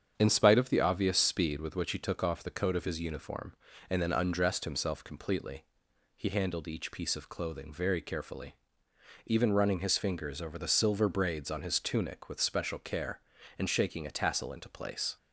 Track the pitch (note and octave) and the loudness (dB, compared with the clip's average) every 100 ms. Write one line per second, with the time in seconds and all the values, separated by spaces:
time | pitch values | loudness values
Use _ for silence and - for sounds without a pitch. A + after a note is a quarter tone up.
0 | _ _ G#2+ - G#2+ A2 B2+ F2+ E2 F#2 | _ _ 4 8 8 8 6 2 4 4
1 | F#2+ F#2 - - E2 D2 D#2 F2+ E2+ F#2+ | 2 4 2 2 2 0 -4 -2 -2 -2
2 | - F#2 F2+ E2+ - - F#2+ F2+ F#2 E2 | -4 0 0 -2 -6 -2 0 0 -2 -4
3 | E2 D#2 - - - - - - - F#2 | -4 -6 -6 -8 -8 -14 -20 -20 -4 0
4 | F2 D#2+ F#2 E2+ F2+ - - C#2+ D#2+ D2+ | 2 2 2 2 2 0 -4 -4 -4 -4
5 | - - - F#2+ - C#2+ _ _ _ _ | -8 -10 -2 -2 -2 -12 _ _ _ _
6 | _ _ G2 G2 F#2 E2 D#2+ D#2+ - - | _ _ -2 0 0 -2 -6 -8 -8 -6
7 | E2 - - - E2+ D#2 C#2+ D2+ F#2 F2+ | -4 -6 -8 -6 -6 -6 -10 -2 0 0
8 | - D#2+ - C2 C#2 - _ _ _ _ | -2 -6 -6 -10 -12 -14 _ _ _ _
9 | - - - A2+ A2+ G2+ G2+ F#2 F#2+ - | -20 -20 -2 2 4 4 4 2 0 0
10 | G2+ F2 D2 C#2+ E2 D#2 F2 - A2 G2+ | 0 -2 -4 -6 -8 -6 0 2 2 4
11 | G#2 F#2+ F2+ D#2 D2 D2+ E2+ - - A#2+ | 2 2 0 0 -4 -4 -2 -2 0 0
12 | F#2 - - - - F#2+ - D2+ - E2+ | -2 -6 -12 -4 -2 -2 -2 -8 -4 -4
13 | C#2+ - _ _ - - F#2+ - G2 E2+ | -4 -8 _ _ -20 -6 -2 2 0 -2
14 | D2 - F2+ - B1+ C#2 - - - - | -8 0 0 0 -6 -8 -12 -10 -10 -6
15 | - - _ | -8 -8 _